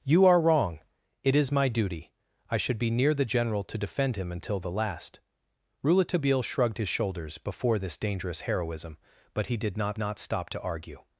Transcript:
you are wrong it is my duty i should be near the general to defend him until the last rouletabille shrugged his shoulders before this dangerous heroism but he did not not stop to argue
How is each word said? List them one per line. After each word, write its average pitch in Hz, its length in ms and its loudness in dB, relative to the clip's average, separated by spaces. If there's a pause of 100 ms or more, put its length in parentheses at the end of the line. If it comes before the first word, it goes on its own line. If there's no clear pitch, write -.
you 175 220 6
are 180 160 8
wrong 139 380 2 (440)
it 135 120 4
is 147 160 4
my 139 160 2
duty 101 440 -2 (380)
i 117 80 0
should 113 220 -2
be 120 100 0
near 123 240 2
the 139 120 0
general 113 400 0
to - 120 -8
defend 123 380 -2
him 90 160 -4
until 92 280 -4
the 87 120 -6
last 98 480 -4 (640)
rouletabille 147 580 2
shrugged 117 380 0
his 104 100 -2
shoulders 87 480 -4
before 113 400 -2
this 95 200 -4
dangerous 95 440 -4
heroism 82 560 -4 (380)
but 107 100 0
he 120 120 -2
did 104 200 -2
not 104 220 -2
not 104 220 -4
stop - 320 -2
to - 100 -6
argue 82 400 -6 (180)